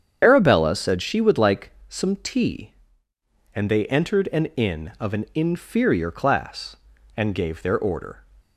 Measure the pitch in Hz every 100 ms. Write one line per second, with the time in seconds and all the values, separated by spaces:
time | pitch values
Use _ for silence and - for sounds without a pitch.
0 | _ _ 220 277 160 90 78 82 - 92
1 | - 214 220 165 104 101 - - - -
2 | 185 196 - 254 190 - - _ _ _
3 | _ _ _ _ _ - 101 107 - 135
4 | 170 196 196 160 156 - 107 80 80 -
5 | 110 104 - 156 165 170 - 226 247 101
6 | 82 - 139 104 - - - - _ _
7 | - - 107 98 82 80 - 117 104 78
8 | 50 - _ - _